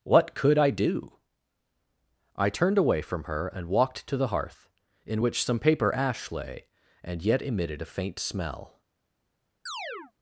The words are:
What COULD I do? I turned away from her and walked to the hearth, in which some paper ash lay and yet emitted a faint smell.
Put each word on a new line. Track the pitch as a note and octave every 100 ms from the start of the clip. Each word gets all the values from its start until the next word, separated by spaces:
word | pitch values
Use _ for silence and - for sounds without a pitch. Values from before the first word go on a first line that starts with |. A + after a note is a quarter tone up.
What | - C3+ D#3+
COULD | - C#3 D3
I | C#3+
do? | G2 A2+ G3 - _ _ _ _ _ _ _ _ _ _ _ _
I | - G2+
turned | - F3+ G3+
away | D3 D#2+
from | - F2
her | D#2 D2+ F2+
and | G2 E2+
walked | G2+ C3 - -
to | C3
the | B2+
hearth, | F#2 C#2+ - _ _ _ _
in | - G#2+
which | A#2 -
some | - A#2
paper | D#3 D#3 G#2+
ash | B2 C3+ A#2+ -
lay | D#2+ D2 B1+ _ _ _ _
and | - F2
yet | F#2+ C3
emitted | C#3 G#2 E2 D#2
a | -
faint | - F#2 -
smell. | - G2 E2 - - _ _ _ _ _ _ _ _ _ C6+ A5+ E5 G#4+ C#4+ _